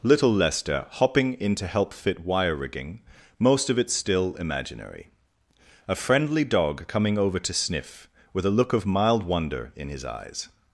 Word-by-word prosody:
Little 140 -5 +6
Lester 95 - 0
hopping 130 0 +2
in 100 -3 -1
to 100 -1 -5
help 90 - -1
fit 85 - -4
wire 90 -3 +1
rigging, 70 - -9 0.4
most 135 +1 +4
of 130 - +1
it 125 - +1
still 95 -2 +1
imaginary. 80 -3 -7 0.8
A - - -1
friendly 150 +4 +2
dog 75 - 0
coming 105 -1 +1
over 100 -2 +1
to 90 - -3
sniff, - - -3 0.2
with 95 +1 -3
a - - +4
look 125 +5 +2
of 115 -5 +1
mild 105 +3 +3
wonder 85 -3 -3
in 70 -2 -10
his 70 -2 -9
eyes. - - -8
100 Hz, 170 wpm, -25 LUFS, 90-125 Hz, 0.8 s, Little